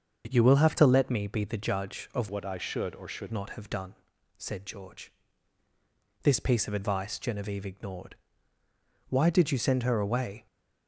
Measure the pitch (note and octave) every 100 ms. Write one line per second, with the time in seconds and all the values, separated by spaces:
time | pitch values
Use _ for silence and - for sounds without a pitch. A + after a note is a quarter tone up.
0 | _ _ - B2 A#2 C#3 D#3 - C#3 C3
1 | C3 A#2 G2+ G#2+ G#2 G#2 A2 G2 G2 -
2 | - C3 G2+ G2+ F#2+ F#2 - B2+ F#2+ -
3 | F#2 - F#2+ G#2+ G2 - G2+ G#2 F#2 -
4 | _ _ _ _ - F#2+ G2 G#2 F#2 -
5 | - _ _ _ _ _ _ _ _ _
6 | _ _ D3 C3 - A#2 - G#2 G2+ F#2+
7 | G2 - - G#2 G2+ G2+ G2 F#2+ G#2 F#2
8 | F#2+ - _ _ _ _ _ _ _ _
9 | _ B2+ E3 E3 D#3+ B2+ - C3 B2 A2+
10 | G2+ B2 A2+ G#2 _ _ _ _